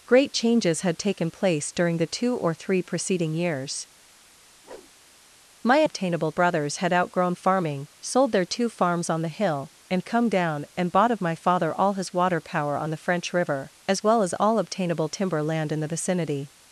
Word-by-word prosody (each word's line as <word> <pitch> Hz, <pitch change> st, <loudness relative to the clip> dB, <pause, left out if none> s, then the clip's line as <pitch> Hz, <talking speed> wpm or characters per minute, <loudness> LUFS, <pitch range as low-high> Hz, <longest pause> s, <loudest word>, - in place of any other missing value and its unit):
Great 260 Hz, +3 st, +5 dB
changes 230 Hz, -9 st, +3 dB
had 175 Hz, -4 st, 0 dB
taken 190 Hz, -5 st, -2 dB
place 160 Hz, -6 st, 0 dB
during 170 Hz, -2 st, +1 dB
the 165 Hz, -1 st, 0 dB
two 245 Hz, +9 st, -1 dB
or 170 Hz, -7 st, 0 dB
three 185 Hz, +4 st, -1 dB
preceding 175 Hz, -2 st, -2 dB
years. 160 Hz, -5 st, -3 dB, 1.7 s
My 260 Hz, +6 st, +6 dB
obtainable 170 Hz, -, -1 dB
brothers 165 Hz, -5 st, +1 dB
had 180 Hz, -2 st, 0 dB
outgrown 180 Hz, 0 st, +1 dB
farming, 160 Hz, -7 st, 0 dB
sold 255 Hz, -1 st, +2 dB
their 190 Hz, -5 st, +3 dB
two 235 Hz, +5 st, -1 dB
farms 175 Hz, -5 st, 0 dB
on 165 Hz, -1 st, 0 dB
the 165 Hz, -, -2 dB
hill, 155 Hz, -5 st, -2 dB, 0.2 s
and 185 Hz, -1 st, -1 dB
come 235 Hz, 0 st, +2 dB
down 165 Hz, -7 st, 0 dB
and 180 Hz, -1 st, -1 dB
bought 205 Hz, +5 st, +5 dB
of 225 Hz, -, -2 dB
my 165 Hz, -2 st, -1 dB
father 175 Hz, -2 st, +1 dB
all 195 Hz, +2 st, +2 dB
his 185 Hz, -3 st, -6 dB
water 180 Hz, -2 st, +2 dB
power 145 Hz, -3 st, -3 dB
on 155 Hz, +1 st, -4 dB
the 155 Hz, -, -8 dB
French 175 Hz, -1 st, -1 dB
River, 150 Hz, -6 st, -1 dB, 0.2 s
as 195 Hz, 0 st, +1 dB
well 220 Hz, +1 st, +5 dB
as 185 Hz, -, 0 dB
all 210 Hz, +1 st, +4 dB
obtainable 170 Hz, -3 st, -2 dB
timber 180 Hz, -5 st, -2 dB
land 155 Hz, 0 st, -2 dB
in 155 Hz, -, -2 dB
the 155 Hz, -, -3 dB
vicinity. 160 Hz, -4 st, -3 dB
175 Hz, 185 wpm, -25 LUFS, 160-195 Hz, 1.7 s, My